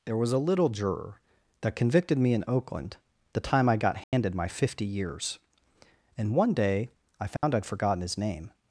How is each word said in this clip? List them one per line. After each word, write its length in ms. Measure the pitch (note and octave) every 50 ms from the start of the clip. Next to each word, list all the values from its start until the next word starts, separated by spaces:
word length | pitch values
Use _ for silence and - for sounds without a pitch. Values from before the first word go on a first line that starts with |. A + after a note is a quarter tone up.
| _
There 120 | - A2
was 160 | A2+ A#2+ A#2 B2+
a 60 | C3+
little 300 | C#3+ E3+ F#3+ F3+ F3 C3+
juror 520 | A2 G#2 G#2 G2 F2+ - - - - _ _ _ _ _ _ _ _ _
that 140 | - A2+ -
convicted 420 | - B2 A#2+ C3 F3 F3+ - D#3+
me 160 | C3+ B2+ B2 A#2+
in 100 | A2 -
Oakland 500 | - B2+ C3 - - - D#2+ C2+ - - - _ _ _ _ _ _ _
the 60 | A2+
time 300 | - - - C3+ B2+ B2
I 80 | A2+
got 200 | A2 A2 G2+ -
handed 360 | - - _ - B2+ G#2+ F#2+ F2+
my 140 | F2+ E2+
fifty 380 | F2 - - C#3 A#2+ - - A2
years. 520 | G2+ G2 G2 F#2+ E2+ C#2+ D#2+ - - - - _ _ _ _ _ _ _ _ - _ _ _ _ _ _
And 180 | - A2 G#2 A2
one 180 | D#3+ G#3+ B3 G3+
day 360 | - G#2 G2 G2 G2 B2 - _ _ _ _ _ _
I 80 | G#2
found 260 | G#2 - - - D3+ C3
I'd 140 | G#2+ F#2+
forgotten 340 | - G#2+ F#2+ G#2+ G2+ G2 F2+
his 160 | F2+ F2+ -
name. 340 | - G#2 G#2+ F2+ D#2 D#2+ - _ _ _ _